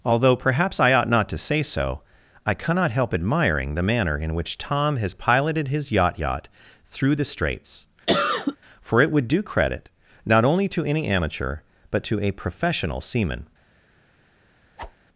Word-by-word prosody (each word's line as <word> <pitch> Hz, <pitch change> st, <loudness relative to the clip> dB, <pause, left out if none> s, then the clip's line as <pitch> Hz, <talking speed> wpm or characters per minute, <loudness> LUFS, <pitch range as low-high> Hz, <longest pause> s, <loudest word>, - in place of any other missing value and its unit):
Although 125 Hz, +2 st, +4 dB
perhaps 140 Hz, +10 st, 0 dB
I 125 Hz, +1 st, +6 dB
ought 120 Hz, -3 st, +4 dB
not 110 Hz, -4 st, +3 dB
to -, -, -5 dB
say 150 Hz, 0 st, +1 dB
so, 70 Hz, -, -1 dB, 0.4 s
I -, -, +2 dB
cannot 170 Hz, 0 st, 0 dB
help 130 Hz, -3 st, -1 dB
admiring 75 Hz, -5 st, 0 dB
the 90 Hz, -, -1 dB
manner 95 Hz, -7 st, +1 dB
in 80 Hz, +2 st, -5 dB
which 85 Hz, 0 st, -3 dB
Tom 145 Hz, 0 st, -1 dB
has 95 Hz, -5 st, -3 dB
piloted 140 Hz, +10 st, +1 dB
his 145 Hz, 0 st, -3 dB
yacht 90 Hz, -6 st, +2 dB
yacht -, -, -4 dB, 0.4 s
through 135 Hz, +2 st, +1 dB
the 145 Hz, -1 st, -1 dB
Straits, -, -, -4 dB, 1.0 s
for 115 Hz, +2 st, +3 dB
it 160 Hz, -, +5 dB
would 145 Hz, -6 st, +1 dB
do 165 Hz, +7 st, +2 dB
credit, -, -, -2 dB, 0.4 s
not 110 Hz, +2 st, +5 dB
only 180 Hz, +9 st, +3 dB
to 170 Hz, -, -2 dB
any 150 Hz, 0 st, -1 dB
amateur, 80 Hz, -6 st, -2 dB, 0.3 s
but -, -, -1 dB
to 105 Hz, -, -1 dB
a 100 Hz, -1 st, -1 dB
professional 100 Hz, -, -3 dB
seaman. 90 Hz, -, -2 dB
120 Hz, 160 wpm, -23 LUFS, 90-150 Hz, 1.0 s, I